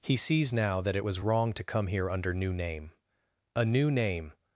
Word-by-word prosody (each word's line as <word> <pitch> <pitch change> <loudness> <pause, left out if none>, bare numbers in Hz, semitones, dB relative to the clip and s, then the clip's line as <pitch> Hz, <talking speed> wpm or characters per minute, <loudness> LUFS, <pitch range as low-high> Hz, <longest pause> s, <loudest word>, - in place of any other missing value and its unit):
"He 135 - +1
sees 155 +3 +5
now 105 -5 +1
that 100 +1 -1
it 100 +1 -2
was 100 -3 -3
wrong 110 +3 +1
to - - -6
come 110 -3 -2
here 95 -1 -2
under 90 -1 -2
new 95 +1 -2
name." 85 -3 -6 0.6
"A 120 - +2
new 130 +6 +3
name!" 90 - -1
100 Hz, 210 wpm, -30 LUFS, 90-115 Hz, 0.6 s, sees